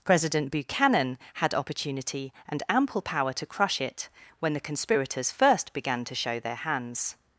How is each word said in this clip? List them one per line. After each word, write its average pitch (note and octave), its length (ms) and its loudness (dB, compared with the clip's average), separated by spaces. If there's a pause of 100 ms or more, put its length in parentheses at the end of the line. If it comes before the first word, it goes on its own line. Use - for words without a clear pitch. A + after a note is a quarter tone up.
President D#3 480 4
Buchanan D3+ 680 2 (160)
had - 200 0
opportunity C3+ 800 -4 (160)
and D3 200 -4
ample B3 340 0
power C3+ 320 -2
to - 120 -6
crush - 340 -2
it - 280 -6 (300)
when D#3 160 0
the C#3+ 60 0
conspirators C#3 680 0
first B3+ 420 4
began B2 340 -2
to - 80 -10
show A#2+ 260 -2
their A#2 160 -4
hands. B2 600 -4 (220)